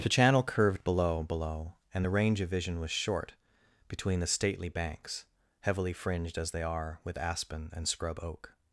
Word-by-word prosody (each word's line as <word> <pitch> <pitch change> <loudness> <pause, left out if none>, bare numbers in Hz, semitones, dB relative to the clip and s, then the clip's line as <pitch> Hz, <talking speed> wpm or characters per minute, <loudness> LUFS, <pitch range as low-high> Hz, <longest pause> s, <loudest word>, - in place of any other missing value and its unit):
The - - +1
channel 130 -1 +8
curved 105 -5 +3
below 85 -3 +2
below, 80 +1 -4 0.2
and 95 -1 0
the 90 - +1
range 105 +1 +4
of 90 -2 -3
vision 90 -2 -1
was 80 0 -5
short, - - 0 0.6
between 95 -2 -1
the 85 - -1
stately 95 -1 +2
banks, 85 -3 -5 0.4
heavily 95 -2 0
fringed 85 -1 -3
as 80 0 -2
they 85 0 -4
are 80 0 -4
with 90 - -7
aspen 80 -2 -4
and 80 -1 -4
scrub 85 -1 -1
oak. 85 -2 -10
85 Hz, 180 wpm, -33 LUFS, 80-95 Hz, 0.6 s, channel